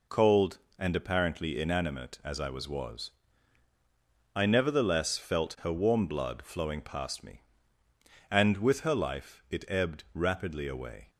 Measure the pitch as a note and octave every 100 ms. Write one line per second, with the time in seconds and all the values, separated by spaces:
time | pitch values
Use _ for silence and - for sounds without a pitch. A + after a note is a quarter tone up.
0 | _ - A2 G2+ F#2+ - _ - F#2 E2+
1 | - F#2 F2 D#2 E2 B1+ D#2+ F2 E2 C2+
2 | B1 - C#2+ C#2+ C#2 C2 C2+ C#2+ A#1+ A1+
3 | - _ _ _ _ _ _ _ _ _
4 | _ _ _ G2 G2+ A#2 C3+ D3 A2 E2
5 | D#2 - - E2+ D#2+ - F2 E2 G#2 A#2
6 | F2+ D2+ B1+ A#1+ - F2 D#2 D2+ - D2
7 | C2+ - G1+ G1+ _ _ _ _ _ _
8 | _ - _ G2+ G#2 G2 A#2 C#3 D#3+ C3+
9 | C#2+ C#2 - - _ E2 - F#2+ F2+ D2+
10 | - D#2 F2 F#2 F#2+ D2 C#2+ C2 A#1+ G#1
11 | -